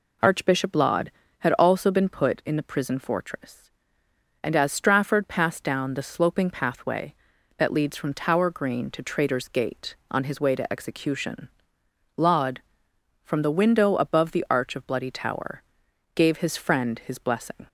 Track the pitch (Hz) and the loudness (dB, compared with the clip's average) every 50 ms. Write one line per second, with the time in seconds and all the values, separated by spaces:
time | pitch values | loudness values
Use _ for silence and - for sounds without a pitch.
0 | _ _ _ _ - 190 190 - - - 185 - - 196 - 151 135 131 - 87 | _ _ _ _ 4 4 4 4 2 2 2 2 0 -2 0 2 2 2 2 0
1 | - - _ _ _ _ _ _ - 170 - - 165 175 190 185 - 202 185 190 | -4 -6 _ _ _ _ _ _ 0 2 4 6 6 6 6 4 2 0 2 2
2 | 196 185 - - - 127 - - _ - 151 151 - - - 147 131 - 131 135 | 0 -2 -2 0 0 0 0 -2 _ -4 -4 -4 -4 -4 -4 -4 -2 -2 -6 -6
3 | - - 117 92 - - - _ - - - - _ _ _ _ _ _ _ _ | -4 -4 -4 -4 -4 -8 -14 _ -16 -20 -20 -20 _ _ _ _ _ _ _ _
4 | _ _ _ _ _ _ _ _ - 151 160 156 139 143 - - - 214 202 202 | _ _ _ _ _ _ _ _ -4 0 2 2 2 2 0 0 2 4 4 4
5 | 202 - 220 208 202 - - 175 165 165 - - - 151 135 135 131 135 131 139 | 4 4 2 0 0 0 0 0 0 0 0 -4 -4 -4 -2 -2 -2 -4 -4 -6
6 | 139 - - - 170 170 - - 185 180 - - 135 123 123 - - 123 113 101 | -8 -8 0 2 2 2 2 0 -2 -2 -2 -2 -4 -4 -4 -4 -6 -6 -6 -6
7 | - 151 _ _ _ _ _ _ _ _ _ - 156 - - 156 147 143 - - | -8 -10 _ _ _ _ _ _ _ _ _ 0 0 2 2 0 0 -2 -4 -6
8 | - 147 139 - - - 165 175 180 175 170 - 143 131 120 123 123 135 - - | -6 -6 -6 -4 0 0 2 2 2 0 -2 -4 -4 -4 -4 -4 -6 -8 -10 -10
9 | 123 - - - 147 139 135 127 - - - 131 117 - - _ - - - _ | -12 -6 -2 -2 0 0 0 -4 -6 -4 -2 -2 -2 -2 -6 _ -14 -14 -14 _
10 | _ _ - 131 135 139 143 - 143 135 131 127 120 - 101 - - - - - | _ _ -4 -4 -2 -2 -4 0 0 0 0 0 -2 -6 -6 -8 -8 -14 -12 -6
11 | - 147 139 - - - 57 - - - _ _ _ _ _ _ _ _ _ _ | -6 -4 -4 -4 -6 -8 -8 -10 -14 -20 _ _ _ _ _ _ _ _ _ _
12 | _ _ _ - 160 170 175 156 135 131 127 - _ _ _ _ _ _ _ _ | _ _ _ 2 2 4 4 4 0 -2 -6 -10 _ _ _ _ _ _ _ _
13 | _ _ _ _ _ - - 151 151 151 151 175 208 226 233 220 208 202 190 - | _ _ _ _ _ -4 -2 0 0 0 2 2 2 4 4 4 4 2 2 0
14 | 151 - - 160 165 165 - 175 - _ 127 123 127 - - 135 - - 131 127 | 0 2 2 2 2 2 -2 -4 -2 _ 0 -2 -2 -4 -10 -12 -8 -6 -6 -4
15 | 131 131 - - - 113 - - - - - - _ _ _ _ _ _ _ _ | -4 -6 -10 -6 -6 -6 -6 -6 -10 -12 -14 -16 _ _ _ _ _ _ _ _
16 | _ _ _ - 165 160 156 - - 160 - - - - 165 135 123 120 113 - | _ _ _ 4 4 4 4 2 -2 -4 -4 -4 0 0 2 2 2 -2 -4 -6
17 | - - 127 - _ 127 120 117 - - - - - _ | -8 -12 -12 -6 _ -2 -2 -2 -4 -14 -16 -16 -16 _